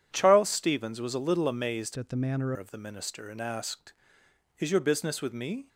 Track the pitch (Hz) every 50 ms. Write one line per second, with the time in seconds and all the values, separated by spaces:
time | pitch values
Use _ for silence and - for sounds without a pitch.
0 | _ _ - - - 190 196 208 208 - - - - 170 151 120 113 110 113 117
1 | 120 123 120 131 131 160 175 170 160 139 123 120 123 120 117 113 110 - - 135
2 | 123 _ 123 123 131 131 135 135 131 131 131 101 95 - - 110 104 107 107 98
3 | 92 - - - 110 104 107 110 117 117 113 113 - - - _ _ - _ _
4 | _ _ _ _ _ _ _ _ _ _ _ _ 160 151 190 185 135 147 151 -
5 | - 160 143 - 147 127 120 117 120 143 214 269 277 _ _